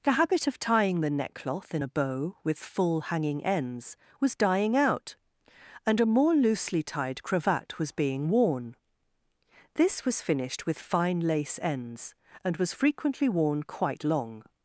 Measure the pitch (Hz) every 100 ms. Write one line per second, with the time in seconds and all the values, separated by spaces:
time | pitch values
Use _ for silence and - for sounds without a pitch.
0 | 277 254 330 359 - - - 226 202 180
1 | 151 147 - - 135 156 - 160 135 156
2 | 135 131 156 - 160 151 - - 180 160
3 | - 170 151 143 - 190 127 123 - -
4 | _ _ 269 - 202 190 214 254 285 139
5 | - - _ _ _ - - - - 220
6 | 226 226 311 320 233 220 - 165 - 151
7 | 131 131 - 185 196 160 - - 156 -
8 | 143 135 151 226 220 127 120 123 _ _
9 | _ _ _ _ _ - _ - 359 -
10 | 262 - - 139 131 - - 156 - 175
11 | 175 180 165 156 147 - 170 135 120 117
12 | - _ _ - 185 160 180 - 285 -
13 | 294 262 277 175 151 147 147 - 156 -
14 | 151 156 113 110 - _